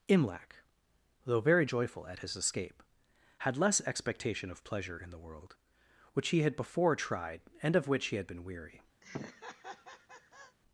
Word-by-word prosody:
Imlac, 170 Hz, -, +2 dB, 0.6 s
though 120 Hz, -2 st, +2 dB
very 160 Hz, +3 st, +7 dB
joyful 120 Hz, -4 st, -2 dB
at -, -, -11 dB
his -, -, -6 dB
escape, -, -, -2 dB, 0.6 s
had -, -, -1 dB
less -, -, +5 dB
expectation 95 Hz, -, -3 dB
of 85 Hz, -, -15 dB
pleasure 95 Hz, -5 st, -6 dB
in 90 Hz, -1 st, -14 dB
the 85 Hz, -, -15 dB
world, 80 Hz, -2 st, -17 dB, 0.6 s
which 135 Hz, 0 st, 0 dB
he 170 Hz, -2 st, +4 dB
had 150 Hz, -4 st, +2 dB
before 170 Hz, -3 st, +2 dB
tried 85 Hz, -10 st, -4 dB, 0.2 s
and 155 Hz, +4 st, +1 dB
of 175 Hz, -6 st, +5 dB
which 135 Hz, -2 st, +1 dB
he 115 Hz, -, -2 dB
had 95 Hz, -3 st, -5 dB
been 85 Hz, 0 st, -12 dB
weary. 85 Hz, -4 st, -13 dB
115 Hz, 150 wpm, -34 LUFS, -, 0.6 s, very